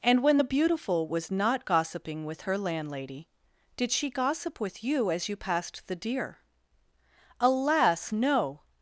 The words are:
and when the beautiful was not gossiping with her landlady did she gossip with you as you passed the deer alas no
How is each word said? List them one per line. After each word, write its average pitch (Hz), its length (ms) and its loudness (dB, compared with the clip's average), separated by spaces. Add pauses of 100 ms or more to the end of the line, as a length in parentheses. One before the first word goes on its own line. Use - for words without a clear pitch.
and 247 200 4
when 285 160 6
the 277 80 4
beautiful 269 640 0
was 165 240 -2
not 214 340 0
gossiping 160 580 -2
with 156 180 -8
her 190 160 -2
landlady 151 680 -6 (480)
did 247 160 -2
she 285 180 -2
gossip 277 500 -4
with 202 240 -6
you 247 260 0
as 170 180 -2
you 208 80 -4
passed - 520 -6
the 185 80 -4
deer 220 440 -6 (1000)
alas 262 720 2
no 214 500 0 (200)